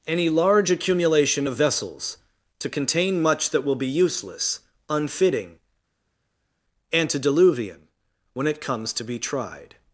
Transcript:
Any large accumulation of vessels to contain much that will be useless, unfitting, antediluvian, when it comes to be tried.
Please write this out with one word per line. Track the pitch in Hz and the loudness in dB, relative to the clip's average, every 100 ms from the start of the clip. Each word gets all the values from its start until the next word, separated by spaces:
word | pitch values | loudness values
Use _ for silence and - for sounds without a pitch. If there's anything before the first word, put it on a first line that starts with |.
| - | -4
Any | 170 165 | -2 2
large | 156 180 208 185 | 2 4 4 4
accumulation | 175 - 180 170 156 143 - | 0 2 2 4 4 4 0
of | 139 120 | -2 0
vessels | 147 - 95 69 - - _ _ _ _ | 0 0 -6 -10 -12 -12 _ _ _ _
to | 139 | -6
contain | 151 135 170 185 185 | -4 -2 0 0 2
much | 160 147 - | 2 0 0
that | 151 | -2
will | 139 | 0
be | 123 131 | -2 -2
useless, | 147 180 - 98 78 - - _ _ - | 2 0 0 -10 -6 -6 -6 _ _ -6
unfitting, | 151 151 - 185 131 87 82 _ _ _ _ _ _ _ _ _ _ _ _ _ | -4 -4 2 2 2 -6 -18 _ _ _ _ _ _ _ _ _ _ _ _ _
antediluvian, | 165 156 143 139 143 185 127 101 80 76 _ _ _ _ | -2 0 0 0 6 4 4 -6 -10 _ _ _ _ _
when | 127 147 | -4 -4
it | 151 | -4
comes | - 120 110 | -4 -4 -4
to | - | -8
be | 117 117 | -8 -8
tried. | - 139 104 73 71 - _ | -4 -6 -6 -12 -18 -20 _